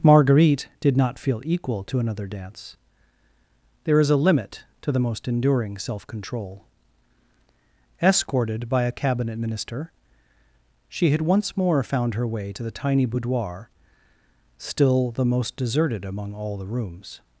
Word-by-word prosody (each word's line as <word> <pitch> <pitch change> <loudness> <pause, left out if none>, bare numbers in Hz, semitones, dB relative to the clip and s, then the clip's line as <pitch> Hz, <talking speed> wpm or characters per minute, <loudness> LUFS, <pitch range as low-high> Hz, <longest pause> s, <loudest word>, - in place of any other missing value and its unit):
Marguerite 150 -1 +7
did 140 -3 +3
not 130 -1 +2
feel 130 -5 -2
equal 140 - -2
to 130 +6 -2
another 110 -3 -3
dance; 95 0 -12 1.1
there 150 -1 +4
is 150 -1 +4
a 150 - +6
limit 145 - +2 0.2
to 145 - -2
the 130 - +1
most 120 -2 -2
enduring 120 -4 0
self 100 +2 -7
control. 100 -2 -8 1.4
Escorted 120 - +2
by 125 +1 +2
a 120 - 0
Cabinet 120 -4 -2
Minister, 115 +6 -5 1.0
she 170 -4 +2
had 155 +2 +2
once 190 +5 +1
more 175 -7 +2
found 120 -4 -1
her 120 +2 -1
way 105 -3 -5
to 100 +4 -9
the 115 - -5
tiny 135 0 +1
boudoir, 115 -5 -4 0.9
still 130 -3 +2
the 130 +3 -1
most 125 -1 0
deserted 130 - 0
among 100 +1 -7
all 105 0 -6
the 95 - -8
rooms. 100 -4 -7
120 Hz, 145 wpm, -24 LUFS, 110-140 Hz, 1.4 s, Marguerite